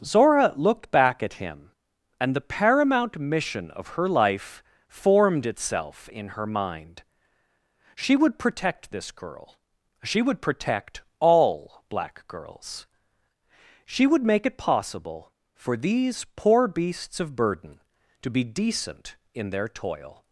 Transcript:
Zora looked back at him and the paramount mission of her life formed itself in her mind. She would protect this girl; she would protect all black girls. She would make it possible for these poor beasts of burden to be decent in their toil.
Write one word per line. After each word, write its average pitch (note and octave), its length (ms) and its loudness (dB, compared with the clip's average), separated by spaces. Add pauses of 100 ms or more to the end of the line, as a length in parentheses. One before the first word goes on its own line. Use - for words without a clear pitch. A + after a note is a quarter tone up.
Zora C4+ 520 4
looked F3 340 -2
back C3 320 4
at G#2+ 120 -6
him D2+ 360 -12 (500)
and C3 160 0
the C#3 120 -4
paramount B3 720 2
mission C#3+ 520 -4
of - 180 -12
her F3 180 -2
life G#2 560 2 (240)
formed G3 580 4
itself F#2 640 -6
in G#2 180 -12
her G#2+ 180 -8
mind. F2 560 -6 (920)
She - 200 2
would C#4 240 2
protect - 520 -4
this F#2+ 200 -10
girl; - 460 -18 (440)
she - 200 -2
would B3 200 -2
protect - 600 -4 (180)
all D3+ 680 2
black F2 400 -8
girls. - 580 -16 (1000)
She - 220 0
would C#4+ 160 2
make G#3+ 240 0
it - 100 -4
possible F2 760 -4 (240)
for B2 200 -4
these A#3 500 -2 (100)
poor A3+ 320 4
beasts F3 520 -6
of D3+ 160 -6
burden F#2+ 440 -4 (420)
to C3 80 -8
be B2 140 -2
decent F3+ 720 -8 (180)
in G#2 160 -6
their G2 180 -4
toil. D2+ 640 -12